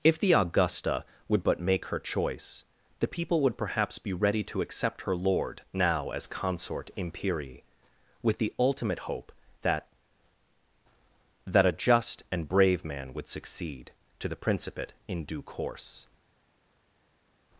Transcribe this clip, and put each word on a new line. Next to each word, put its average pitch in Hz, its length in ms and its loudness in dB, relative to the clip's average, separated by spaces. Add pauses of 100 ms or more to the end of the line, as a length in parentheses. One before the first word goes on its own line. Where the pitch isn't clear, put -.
If 160 140 6
the 190 160 4
Augusta 90 720 2 (220)
would 104 160 2
but 90 160 4
make 92 260 0
her - 140 -4
choice, - 640 -4 (360)
the - 60 2
people 165 360 -2
would 135 160 2
perhaps 104 420 -2
be 98 140 -4
ready 101 320 2
to - 160 -2
accept - 400 -2
her 98 140 0
lord 87 480 0 (100)
now 82 380 0
as 69 140 -4
Consort 85 720 -4
Imperii, 82 680 -4 (600)
with 113 140 2
the - 200 0
ultimate 123 420 0
hope - 340 -8 (300)
that 80 240 0 (1600)
that 92 200 6
a 90 80 6
just - 580 2
and 85 160 -2
brave 92 360 4
man 69 300 -8
would 71 120 -8
succeed 69 640 -6 (300)
to - 80 -4
the 80 80 -4
principate - 560 -2 (160)
in 85 160 -4
due 73 200 -6
course. - 640 -8 (1500)